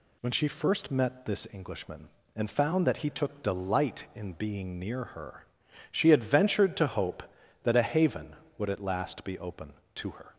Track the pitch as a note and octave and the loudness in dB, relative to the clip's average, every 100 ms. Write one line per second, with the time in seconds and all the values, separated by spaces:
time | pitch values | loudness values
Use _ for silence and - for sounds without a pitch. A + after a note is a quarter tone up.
0 | _ _ B2 - D3+ - D#3 G3 - C3+ | _ _ -4 0 -2 0 0 0 0 0
1 | B2+ - - G2 - G2 F2+ E2+ - D2+ | 0 -2 -4 -4 -4 -10 -10 -10 -10 -12
2 | D2 _ _ G#2+ G#2+ - D3 F#3 E3 - | -14 _ _ -6 -2 0 2 2 2 0
3 | D3 - C#3+ - G#2 F#2 F#2 A#2 D3 - | -4 -2 -4 -2 -2 -2 0 2 2 -4
4 | - G#2+ G2+ E2 G#2+ G2+ F#2 F2+ F#2+ B2+ | -16 -10 -10 -6 -6 -4 -6 -6 -6 -6
5 | A#2+ - D2 - - _ _ - - - | -8 -10 -12 -14 -20 _ _ -20 -10 2
6 | D#3+ C#3+ G#2 C#3+ G#3 - F#3+ D3 D3 - | 6 6 8 4 6 4 2 4 0 2
7 | F2+ - - - - _ - A#2+ A#2 D#3 | -2 -4 -16 -20 -20 _ 2 4 4 4
8 | D#3 E2 D#2+ - - - G2+ G2 G2 F#2 | 2 2 -12 -16 -20 -4 -4 -2 -2 -4
9 | F#2 - - F#2 F2+ - D2+ - _ - | -4 -8 -8 -6 -8 -8 -14 -16 _ -8
10 | F#2+ - - | -8 -10 -18